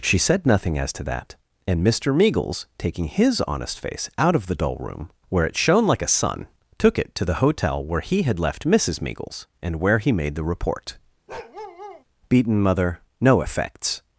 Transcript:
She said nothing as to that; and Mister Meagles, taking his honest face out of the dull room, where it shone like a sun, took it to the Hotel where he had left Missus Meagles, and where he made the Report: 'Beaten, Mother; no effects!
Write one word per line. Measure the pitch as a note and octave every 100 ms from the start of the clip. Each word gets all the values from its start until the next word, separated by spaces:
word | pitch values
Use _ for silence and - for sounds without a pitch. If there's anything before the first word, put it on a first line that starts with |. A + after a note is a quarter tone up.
She | - F#2
said | - F#3
nothing | C#3+ G2+ F2 D2
as | C#2
to | -
that; | - B1 - - _ _ -
and | E2+
Mister | F#2+ A#2 D3
Meagles, | C#3 G#3+ A2+ G1+ - - -
taking | E2+ - E2
his | - B3+ A3
honest | - D2 A#2+ -
face | - - - -
out | D#3
of | D#3 F#2
the |
dull | E2+ D2 C2
room, | A#1 G1+ D#2+ _ _
where | F#2
it | D#2+ -
shone | - G3 G#3+
like | B2+
a | D#2+
sun, | - - G1+ - _ _ _
took | A3+ -
it | -
to | -
the | F2 E2
Hotel | C3+ D#3 E2 C#2+
where | D2 E2
he | - F#3+
had | D3+ F2
left | D#2 -
Missus | D3+ G#3+ - -
Meagles, | C2 G#1+ - - - _
and | F2 D#2+
where | F#2+ A2
he | C#3+
made | G#2 D2
the | D2
Report: | D#2+ E2+ - - - - _ _ - - A#3 E4 G#4+ F4 G4+ E4+ _ _ _
'Beaten, | B2+ A2+ G#2
Mother; | G2 F#2 F2+ F2 _ _
no | B2+ A2
effects! | - - - - - - _